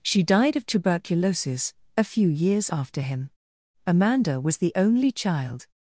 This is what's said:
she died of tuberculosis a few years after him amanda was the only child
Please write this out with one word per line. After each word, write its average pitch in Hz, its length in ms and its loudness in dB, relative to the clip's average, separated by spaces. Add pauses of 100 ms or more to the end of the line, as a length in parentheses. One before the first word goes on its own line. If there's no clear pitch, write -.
she - 220 0
died 226 320 2
of 285 100 -4
tuberculosis 175 1080 -2 (240)
a 220 60 2
few 208 240 0
years 180 440 0
after 143 300 -4
him 135 320 -6 (560)
amanda 185 540 2
was 156 180 -2
the 175 160 0
only 240 360 2
child 131 560 -4 (220)